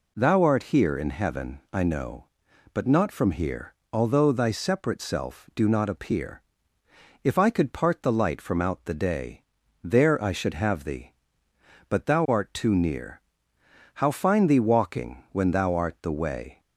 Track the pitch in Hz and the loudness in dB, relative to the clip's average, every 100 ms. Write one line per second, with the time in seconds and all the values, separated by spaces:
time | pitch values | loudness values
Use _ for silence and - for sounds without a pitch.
0 | _ - 131 190 165 131 - 151 87 69 | _ 0 2 4 4 2 2 2 2 0
1 | 76 71 95 65 64 69 _ 98 90 76 | -4 -2 -4 -4 -10 -12 _ -2 0 -2
2 | 62 64 _ _ _ _ _ 107 104 151 | -6 -12 _ _ _ _ _ -6 2 2
3 | 202 - 110 80 76 60 - _ _ 110 | 2 0 0 0 -4 -6 -12 _ _ -2
4 | 113 139 151 123 117 104 - 196 123 - | 0 2 2 2 -2 -2 -4 -4 -4 -6
5 | - 76 65 - - - 107 110 104 90 | -6 -6 -6 -12 -12 -2 2 2 0 -6
6 | - 101 64 - _ _ _ _ _ _ | -4 -4 -4 -14 _ _ _ _ _ _
7 | - _ 135 185 208 - 143 - 170 170 | -20 _ -2 2 2 2 -2 0 -2 0
8 | 135 113 98 69 - 87 90 87 - 78 | -2 0 0 -2 -2 0 0 -4 -8 -4
9 | 92 76 62 - _ _ _ _ 87 117 | -2 -4 -6 -14 _ _ _ _ 0 2
10 | 151 147 104 95 104 80 107 90 73 65 | 4 2 -2 -2 -4 -2 -2 -2 -6 -10
11 | 64 _ _ _ _ _ _ - _ 101 | -14 _ _ _ _ _ _ -20 _ -4
12 | - 156 151 110 98 - 113 95 85 65 | 0 0 2 0 -2 -2 2 2 2 -2
13 | 57 - _ _ _ _ _ _ - - | -10 -18 _ _ _ _ _ _ -20 -2
14 | 143 - 190 214 185 139 110 117 104 - | -2 0 2 4 4 4 4 2 2 -6
15 | 60 - _ 95 95 92 92 87 85 - | -10 -14 _ 0 2 2 0 0 -2 -4
16 | 85 76 80 64 62 - _ | -6 -4 -4 -6 -10 -18 _